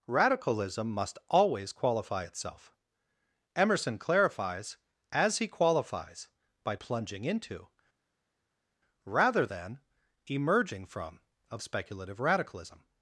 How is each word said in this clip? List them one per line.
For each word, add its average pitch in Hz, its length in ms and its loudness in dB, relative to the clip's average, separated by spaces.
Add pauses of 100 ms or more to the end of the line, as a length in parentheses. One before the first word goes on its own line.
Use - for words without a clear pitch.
Radicalism 120 840 0
must 101 280 -4 (100)
always 160 420 4
qualify 110 520 0
itself. - 500 -10 (840)
Emerson 175 420 2
clarifies 107 800 0 (340)
as 185 260 2
he 220 100 -2
qualifies, 156 840 0 (320)
by 104 140 -4
plunging 104 500 -6
into, 156 460 -6 (1300)
rather 165 420 2
than 95 340 -10 (480)
"emerging 143 580 0
from 82 340 -10 (300)
of 113 120 -10
speculative 98 580 -8
radicalism." 151 680 -2 (140)